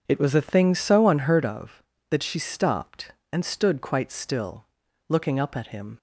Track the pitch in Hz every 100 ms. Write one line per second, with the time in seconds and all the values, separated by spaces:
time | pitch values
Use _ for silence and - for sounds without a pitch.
0 | - 143 147 151 - 185 185 180 - 208
1 | 220 156 135 165 120 107 - - _ _
2 | _ 151 - 165 - - 180 95 - -
3 | - _ _ 165 - - 202 143 - 135
4 | - - - 131 98 - _ _ _ _
5 | _ 160 156 135 143 131 110 104 104 117